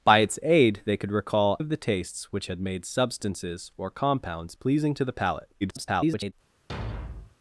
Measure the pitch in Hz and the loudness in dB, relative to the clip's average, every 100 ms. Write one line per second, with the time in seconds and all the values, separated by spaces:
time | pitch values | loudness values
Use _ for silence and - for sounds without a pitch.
0 | - 107 107 - 156 170 117 104 - 104 | 8 6 6 0 4 6 6 4 -2 -2
1 | 101 104 - 107 101 98 156 151 - 95 | 0 -4 0 2 4 2 -2 -4 -2 -2
2 | 92 - - - - 90 95 92 - - | -4 -12 -8 -8 -6 -6 -4 -4 -4 -2
3 | 123 - 107 90 90 85 - - 95 - | -2 -2 -4 -4 -6 -8 -12 -10 -8 -2
4 | 139 135 92 82 82 - 131 147 151 143 | 0 0 -2 -8 -10 -4 0 2 0 0
5 | 131 - 95 76 - _ 98 - - 95 | -4 0 -2 -2 -8 _ -4 -4 -2 0
6 | 156 160 101 _ _ _ _ - 52 - | 0 -2 -8 _ _ _ _ -8 -6 -8
7 | - - - _ | -10 -14 -18 _